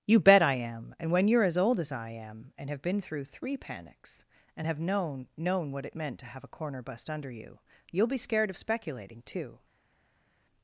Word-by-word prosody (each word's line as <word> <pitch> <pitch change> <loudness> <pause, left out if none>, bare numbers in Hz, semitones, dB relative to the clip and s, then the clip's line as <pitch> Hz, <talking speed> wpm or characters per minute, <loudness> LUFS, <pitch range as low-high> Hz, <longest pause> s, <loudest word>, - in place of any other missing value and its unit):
You 225 +2 +9
bet 195 0 +11
I 140 -6 +5
am, 115 -2 -7
and 165 -1 -3
when 180 +3 +5
you're 230 +1 +6
as 180 -2 +3
old 205 +3 +4
as 155 -3 0
I 115 -4 -6
am, 110 +2 -13
and 140 - -9
have 145 -2 -6
been 185 +5 0
through 150 -6 -6
three 260 - -6
panics, 85 - -8 0.3
and 160 - -4
have 160 -2 -2
known 165 -8 -2
known 175 -2 -1
what 140 0 -6
it - - -9
meant 155 -5 -6
to 125 - -11
have 130 +2 -12
a - - -16
corner 145 -5 -7
bust 130 +3 -7
under 150 -3 -5
you, 115 -3 -13 0.3
you'll 205 +7 +3
be 270 - -1
scared 220 -4 +3
of 190 - -7
speculating 125 - -4
too." - - -6
155 Hz, 215 wpm, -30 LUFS, 130-190 Hz, 0.3 s, bet